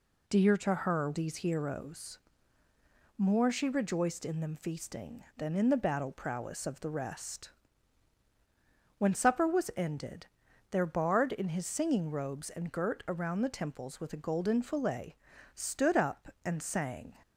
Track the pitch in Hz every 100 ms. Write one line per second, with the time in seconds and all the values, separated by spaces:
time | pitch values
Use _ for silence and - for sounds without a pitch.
0 | _ _ _ 202 196 202 196 180 - 165
1 | 147 160 160 - 175 160 147 135 139 165
2 | - - _ _ _ _ _ _ _ _
3 | _ - 196 214 247 240 285 277 208 170
4 | 175 - - 160 156 156 175 165 - -
5 | 85 - - - 156 175 233 269 175 143
6 | 135 - 151 120 113 - 160 139 160 151
7 | 120 - - - - _ _ _ _ _
8 | _ _ _ _ _ _ _ _ _ _
9 | 202 185 254 254 330 359 - - 165 147
10 | - 170 - _ _ _ _ 190 175 170
11 | 160 202 269 226 190 170 175 - 330 240
12 | 160 147 139 139 - - 170 - 175 -
13 | - 175 170 180 262 - 151 - 131 -
14 | 160 156 160 160 185 233 240 302 240 120
15 | - - _ - - - - - 285 349
16 | 147 - - _ - 165 - 196 139 87
17 | - - _